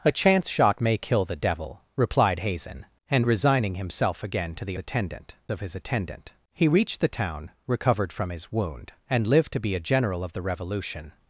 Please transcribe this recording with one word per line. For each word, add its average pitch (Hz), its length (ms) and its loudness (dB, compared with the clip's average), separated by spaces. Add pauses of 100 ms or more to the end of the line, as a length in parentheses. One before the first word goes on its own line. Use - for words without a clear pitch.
"A 151 80 6
chance 190 380 4
shot 110 320 4
may 113 160 2
kill 104 280 0
the 87 100 -6
devil," 82 460 -4 (140)
replied 110 440 2
Hazen; 92 480 -6 (220)
and 131 180 2
resigning 117 480 2
himself 92 480 -2
again 90 320 -4
to 101 100 -10
the 92 120 -6
attendant - 580 -6 (160)
of 101 100 -4
his 95 140 -8
attendant, 95 580 -6 (220)
he 165 120 4
reached 185 340 2
the 131 80 2
town, 78 420 -4 (160)
recovered 110 460 2
from 90 180 -4
his 82 200 -8
wound, 85 420 -4 (160)
and 117 180 2
lived 151 260 4
to 127 80 -2
be 101 140 -2
a 87 60 -2
general 98 440 0
of 87 80 -8
the 98 80 -6
Revolution. 90 720 -6 (160)